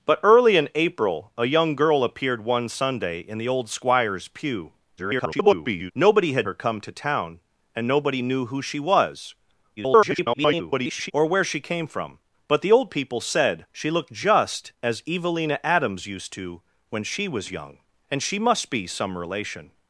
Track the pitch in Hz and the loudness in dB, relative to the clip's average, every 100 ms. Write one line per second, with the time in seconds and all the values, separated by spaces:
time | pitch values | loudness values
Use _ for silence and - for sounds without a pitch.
0 | - 151 202 233 240 180 143 151 170 - | 2 2 8 8 8 4 2 -2 -2 0
1 | 104 80 101 - 123 156 165 139 156 147 | -2 -2 -8 -4 0 2 2 2 2 4
2 | 120 - 135 120 110 120 120 - 135 123 | 0 -2 -4 -4 -2 -2 -2 -4 -4 -2
3 | 92 85 - 110 117 131 117 - 127 123 | -6 -8 -10 -8 -4 -4 -4 -6 2 2
4 | 113 92 - - 151 110 76 _ _ - | 2 -4 -12 -10 -6 -6 -8 _ _ -10
5 | 95 127 - 80 196 92 76 90 90 127 | -4 -4 -2 2 2 2 -2 -4 -6 2
6 | 190 214 175 131 101 90 120 110 107 - | 4 4 2 0 -2 -2 -4 -4 -10 -8
7 | 147 139 85 82 _ _ _ - 117 143 | -4 -4 -6 -12 _ _ _ -6 0 0
8 | 143 131 123 131 120 135 131 151 147 185 | 0 -2 -2 -4 -4 -6 -6 -8 2 2
9 | 87 73 - - _ _ _ - 131 226 | 2 -4 -18 -20 _ _ _ -6 4 6
10 | 196 - 175 120 151 165 - 135 123 - | 6 0 0 2 2 2 0 -2 -2 -4
11 | - 143 160 190 180 156 - 170 160 98 | -2 2 2 2 0 -4 -4 -4 -4 -6
12 | 76 67 _ _ _ 147 190 233 233 147 | -8 -10 _ _ _ 2 6 6 6 -4
13 | 131 120 - 170 127 85 - - 151 165 | -4 -6 -2 2 2 0 -10 -8 -2 -2
14 | - 107 175 202 110 - - _ 120 113 | -4 -4 2 4 2 -6 -14 _ -4 -4
15 | - 175 170 170 156 143 151 175 123 92 | -6 -4 -2 -2 -2 -2 0 2 0 -4
16 | 101 95 - - 90 85 _ _ _ 110 | -10 -12 -12 -10 -10 -12 _ _ _ -6
17 | 101 - 202 120 90 87 71 71 _ _ | -6 -6 -4 -4 -6 -10 -12 -18 _ _
18 | _ 139 - 202 233 220 - 123 87 - | _ -6 -4 0 0 0 -2 -6 -6 -6
19 | 104 90 85 101 101 87 76 _ | -6 -4 -6 -6 -8 -12 -16 _